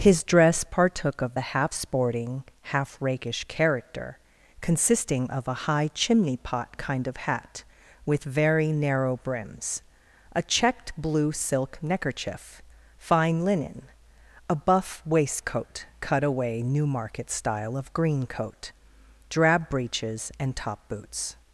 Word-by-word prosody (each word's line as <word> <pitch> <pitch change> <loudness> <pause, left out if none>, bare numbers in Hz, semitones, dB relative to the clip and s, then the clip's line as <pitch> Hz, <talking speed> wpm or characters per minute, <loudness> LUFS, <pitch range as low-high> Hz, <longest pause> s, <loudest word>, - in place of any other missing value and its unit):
His 195 -6 +8
dress 165 -2 +7
partook 180 -6 +1
of 125 -1 -3
the 130 - -2
half 155 +4 0
sporting, 125 0 -2 0.2
half 140 -1 -2
rakish 125 -4 -2
character, 155 -7 -1 0.4
consisting 155 - +3
of 130 -1 -5
a 130 -1 -4
high 150 0 +1
chimney 210 - +4
pot 120 -1 -6
kind 130 -2 -3
of 130 - -5
hat, - - -4 0.4
with 150 0 0
very 155 +2 +3
narrow 135 -3 +1
brims, 125 -3 -5 0.5
a 170 - 0
checked 240 +6 +2
blue 155 -1 +1
silk 135 -3 -1
neckerchief, 155 - -4 0.4
fine 165 - +3
linen, 190 -9 -1 0.7
a 175 - +2
buff 185 +5 +2
waistcoat, 155 -3 -1 0.2
cut 140 +1 +1
away 125 -5 -1
Newmarket 125 -3 -2
style 110 +3 -2
of 135 - -8
green 150 -6 +1
coat, - - -8 0.6
drab 160 +1 +5
breeches, 115 -4 -3
and 130 -2 -3
top 105 -3 -7
boots. 105 - -6
140 Hz, 125 wpm, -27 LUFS, 125-160 Hz, 0.7 s, His